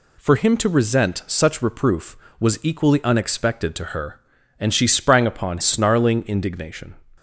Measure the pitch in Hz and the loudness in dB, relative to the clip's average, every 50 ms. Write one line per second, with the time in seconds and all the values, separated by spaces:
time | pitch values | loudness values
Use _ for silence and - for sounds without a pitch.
0 | _ _ _ - _ - 143 - - 220 233 226 - 208 170 147 113 104 123 135 | _ _ _ -6 _ 2 2 4 4 2 2 2 0 2 2 2 0 2 2 2
1 | 117 95 87 - - - - - 156 151 - - 120 110 - - - 127 92 82 | 2 0 -2 -8 -10 -8 -2 0 0 0 0 0 -4 -4 -4 0 0 0 0 0
2 | - - - - - - _ - 113 113 110 - - 160 160 - - 147 143 143 | -4 -12 -20 -20 -20 -20 _ -2 -2 -2 -2 0 -4 -6 -4 0 2 2 2 2
3 | - 120 120 113 101 - - - - 117 110 - - 80 76 - 85 - - 82 | 2 0 0 0 0 -4 -6 -2 -2 -4 -2 -2 -6 -6 -6 -8 -12 -8 -8 -8
4 | 73 73 - _ _ _ _ _ _ _ _ _ 107 110 107 - 123 113 - - | -8 -10 -14 _ _ _ _ _ _ _ _ _ -4 -2 0 0 2 2 0 0
5 | - - 131 123 120 110 - - 98 92 87 87 - - - - 107 104 113 117 | 4 4 4 4 4 0 -2 -4 -6 -6 -6 -2 -2 -2 0 2 2 2 4 4
6 | 120 117 113 117 - 107 104 101 90 98 87 90 80 78 - - - - 90 - | 4 2 2 0 -2 -2 -4 -2 -2 -4 -6 -8 -12 -12 -12 -16 -18 -18 -20 -20
7 | - - - - | -20 -20 -20 -20